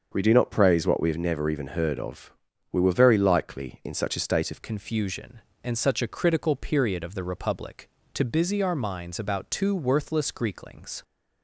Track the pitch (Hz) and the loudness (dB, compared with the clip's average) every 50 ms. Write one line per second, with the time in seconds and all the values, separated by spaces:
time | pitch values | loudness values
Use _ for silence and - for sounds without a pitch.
0 | _ _ - 98 95 107 113 123 - - - - 101 92 87 85 82 95 76 - | _ _ -4 2 4 6 6 6 4 2 4 4 6 6 6 4 2 2 2 2
1 | - 82 78 82 87 87 82 73 76 76 78 71 71 69 - 85 82 78 71 60 | 2 0 0 0 -2 -2 -2 0 -2 -2 -2 -2 -6 -6 -2 -2 -2 0 -2 -2
2 | 53 55 65 - - - _ _ _ _ _ _ _ _ - 90 90 92 90 117 | -6 -8 -10 -14 -20 -20 _ _ _ _ _ _ _ _ 0 2 2 2 6 6
3 | 127 127 113 101 98 98 87 80 - - - 69 69 64 - _ _ - 78 - | 6 6 6 6 4 4 4 2 0 -4 -12 -10 -10 -10 -12 _ _ -8 -4 -4
4 | - - - 85 - - 90 82 82 - - - - - 110 101 - - 113 110 | -4 -2 -2 -6 -2 0 0 0 0 -2 -8 -10 -8 -8 -8 -8 -6 -4 -2 -2
5 | 104 95 - - - - - - _ _ _ _ - 123 120 117 - 143 127 - | -2 -2 -4 -8 -12 -16 -18 -20 _ _ _ _ -6 -6 -4 0 0 0 0 0
6 | 127 110 - - - 170 160 156 - 160 143 - - - 156 143 131 110 92 85 | -4 -4 -4 0 0 2 2 2 0 -2 -2 -2 -2 0 0 2 2 2 0 -2
7 | 82 82 101 98 90 90 90 - - 110 95 - - - - - - _ _ _ | -4 -6 -6 -6 -4 -4 -6 -4 -2 -4 -4 -4 -6 -14 -14 -16 -20 _ _ _
8 | _ _ _ - 139 117 - 160 175 175 202 202 196 185 175 147 113 101 92 90 | _ _ _ -2 -2 0 0 0 0 0 0 -2 0 0 0 -2 -2 -4 -4 -6
9 | 87 87 87 - 101 107 101 95 - _ - - 190 202 202 180 139 123 131 147 | -8 -8 -8 -6 -4 -4 -4 -4 -4 _ -4 -2 0 0 0 0 0 2 0 0
10 | 143 - 156 156 143 - - - 120 107 - - - - - - - - - - | 0 0 -2 -2 -2 -4 -4 -4 -4 -4 -4 -6 -16 -16 -16 -16 -14 -14 -14 -14
11 | _ _ _ _ _ _ _ _ | _ _ _ _ _ _ _ _